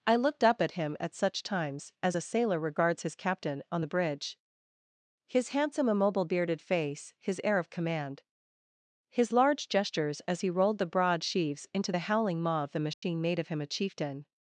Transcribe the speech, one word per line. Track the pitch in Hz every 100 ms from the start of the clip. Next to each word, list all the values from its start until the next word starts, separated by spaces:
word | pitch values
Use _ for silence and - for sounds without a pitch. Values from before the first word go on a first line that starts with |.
| -
I |
looked | 240 269 -
up | 226 180
at | 165
him | 180 151 147
at | 170
such | - 196 -
times | - 190 151 139 - _
as | 185 175
a |
sailor | - 226 233 170
regards | 156 151 170 170
his | 165 -
captain | 185 190 160 139 -
on | 170
the | 156
bridge. | 180 170 143 - - _ _ _ _ _ _ _ _ _
His | 254 240
handsome | 277 294 302 247
immobile | 208 202 196 170
bearded | 180 170 160
face, | - 180 147 147 - _
his | - 185
air | 208 202
of | 160
command, | - 165 165 143 139 _ _ _ _ _ _ _ _ _
his | - 240
large | 233 269 294 -
gestures | 196 202 - 151 147 -
as | 180
he | 190
rolled | 175 196 214
the | 175
broad | 185 180 170
sheaves | - 190 156 143 -
into | 196 202
the | 175 165
howling | 214 220 165
maw | 165 160
of | 143
the | 156
machine | 151 - 185 165
made | 165 170
of | 156
him | 156
a | 147
chieftain. | - 190 - 147 139 143 _